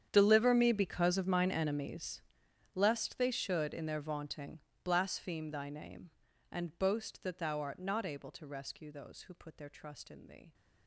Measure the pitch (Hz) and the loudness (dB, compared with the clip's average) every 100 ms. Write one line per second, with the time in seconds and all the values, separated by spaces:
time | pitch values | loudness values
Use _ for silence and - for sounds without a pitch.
0 | _ 202 202 214 240 240 240 208 190 - | _ 6 8 8 8 6 6 4 0 2
1 | 175 180 185 180 180 160 156 147 139 - | 2 2 2 2 2 2 0 0 -4 -8
2 | - - _ _ _ _ _ 185 202 233 | -10 -12 _ _ _ _ _ 2 2 2
3 | - - 254 240 - 175 151 - 156 156 | -4 -2 -2 0 0 0 0 -2 -2 -2
4 | 151 147 147 - 143 156 _ _ 180 175 | -2 -4 -4 -8 -10 -12 _ _ 0 2
5 | 190 - - 165 156 147 143 147 170 92 | 2 -4 -4 -6 -4 -6 -6 -8 -10 -12
6 | 180 _ _ _ _ 170 170 _ 190 220 | -16 _ _ _ _ -6 -6 _ 2 2
7 | - - 185 175 160 151 143 - 185 214 | -4 -8 -8 -4 -4 -2 -4 -6 -4 -2
8 | 196 143 135 - 143 139 139 - 151 147 | -4 -8 -10 -14 -10 -10 -10 -12 -12 -12
9 | - - - 175 - - 147 - 151 147 | -14 -16 -16 -16 -16 -14 -16 -12 -14 -14
10 | - 143 - - 165 _ _ _ | -14 -16 -16 -18 -20 _ _ _